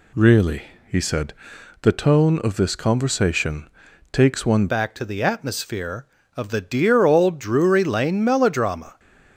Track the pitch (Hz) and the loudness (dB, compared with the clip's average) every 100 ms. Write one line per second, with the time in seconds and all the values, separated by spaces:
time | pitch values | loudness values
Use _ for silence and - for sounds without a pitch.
0 | _ - 110 117 87 73 - - _ 92 | _ 4 6 6 4 -4 -12 -20 _ -4
1 | - 80 73 - - - - _ 113 - | -2 -4 -6 -12 -20 -20 -20 _ 0 2
2 | 147 151 156 160 113 101 92 - 113 120 | 2 4 2 0 -2 -2 -2 -2 -2 -2
3 | 131 - 92 - 82 76 - _ - _ | -2 0 0 0 -4 -8 -12 _ -20 _
4 | _ - 131 - 120 110 95 113 107 - | _ 2 2 2 0 2 2 -2 -4 -8
5 | 104 98 143 226 135 101 - 104 87 98 | -8 -2 -2 -2 -8 -10 -8 -8 -8 -10
6 | - _ _ - 107 107 92 123 190 240 | -14 _ _ -12 -6 -6 -4 -2 0 2
7 | 175 156 185 156 104 127 180 190 175 107 | 4 4 2 -2 -2 0 2 2 0 -2
8 | 143 196 226 269 247 131 107 87 78 - | -2 0 0 2 0 0 -2 -4 -12 -20
9 | _ _ _ | _ _ _